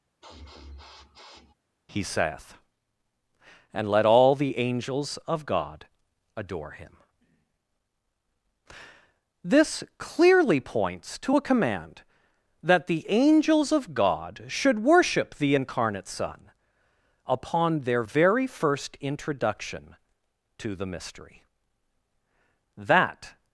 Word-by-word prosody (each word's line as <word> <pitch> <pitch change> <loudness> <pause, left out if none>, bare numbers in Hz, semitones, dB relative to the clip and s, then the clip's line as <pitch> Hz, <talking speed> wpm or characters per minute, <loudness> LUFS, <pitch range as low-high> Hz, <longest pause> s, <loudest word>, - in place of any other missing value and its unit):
He - - -6
saith. - - -5 1.2
And 105 0 -5
let 105 +1 +3
all 130 +5 +7
the 140 -1 -3
angels 125 +4 -4
of 160 -1 -4
God 75 - -5 0.5
adore - - -10
Him". - - -20 2.5
This 295 - +3 0.2
clearly 345 - +4
points 90 -8 -6
to 270 - 0
a 290 - +4
command 105 - -2 0.6
that 180 +2 +3
the 165 -3 -4
angels 305 +5 +4
of 300 -4 -1
God - - -2
should 265 -6 0
worship 335 +5 +3
the 145 -1 +1
Incarnate 115 -8 -2
Son - - -9 0.7
upon 160 +5 -1
their 120 -2 -1
very 180 - +2
first 160 - -4
introduction 140 -5 -6 0.6
to 110 -4 -8
the 95 +1 -9
mystery. 85 -3 -14 1.3
That 100 - +1
145 Hz, 90 wpm, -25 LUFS, -, 2.5 s, all